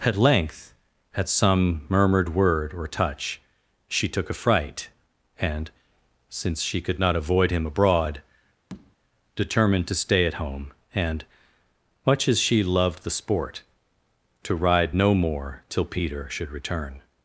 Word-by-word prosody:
At 120 -5 +2
length, 105 - +3 0.4
at - - -3
some 90 -5 +3
murmured 95 -3 +3
word 85 -4 +2
or 85 -3 -7
touch, - - -3 0.5
she - - +1
took - - -4
affright, - - 0 0.5
and, 80 +1 -3 0.6
since 80 -3 -4
she - - -2
could 90 0 -4
not 90 -2 +3
avoid 90 +3 +2
him 85 -3 -1
abroad, 80 -3 +2 1.2
determined 100 -5 +2
to 100 - -3
stay 90 +1 +3
at 85 - -3
home, 70 -3 -8 0.2
and, 80 -2 -2 0.8
much 135 0 +3
as 125 -4 +4
she 110 -4 +3
loved 90 -2 0
the - - -5
sport, - - -3 0.8
to 90 - -2
ride 90 0 +3
no 100 +2 +5
more 75 -7 -2
till - - -1
Peter 75 -5 -5
should 85 -4 -6
return. 70 -2 -7
90 Hz, 135 wpm, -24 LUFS, 80-95 Hz, 1.2 s, no